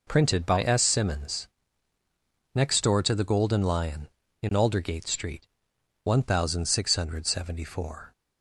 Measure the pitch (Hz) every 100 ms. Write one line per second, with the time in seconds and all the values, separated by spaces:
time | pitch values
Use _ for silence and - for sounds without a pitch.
0 | - 147 151 92 85 92 - 120 - 120
1 | 101 73 71 - - _ _ _ _ _
2 | _ _ _ _ _ 127 139 - 113 101
3 | - 107 98 104 107 107 92 85 82 76
4 | 73 _ _ _ 107 101 113 101 87 82
5 | - - 87 - _ _ _ _ _ _
6 | 110 117 - 90 85 85 85 - 98 -
7 | 82 80 80 - 85 82 82 - 80 -
8 | - _ _ _